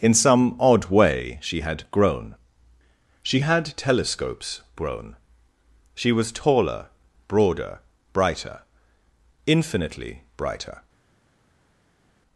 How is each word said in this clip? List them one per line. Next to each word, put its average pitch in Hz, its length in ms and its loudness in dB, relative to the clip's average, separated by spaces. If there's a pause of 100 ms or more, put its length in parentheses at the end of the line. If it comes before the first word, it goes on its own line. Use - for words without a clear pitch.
In 113 140 6
some 123 440 4
odd 117 260 4
way 71 560 2
she 82 200 -8
had 78 300 -8
grown, 73 440 0 (840)
she 131 200 -2
had 156 380 -2
telescopes - 840 -4 (160)
grown. 57 400 -8 (760)
She 120 200 0
was 113 180 0
taller, 95 560 0 (400)
broader, 82 540 0 (320)
brighter 92 480 -2 (840)
infinitely 76 760 -2 (160)
brighter. - 460 -8 (1500)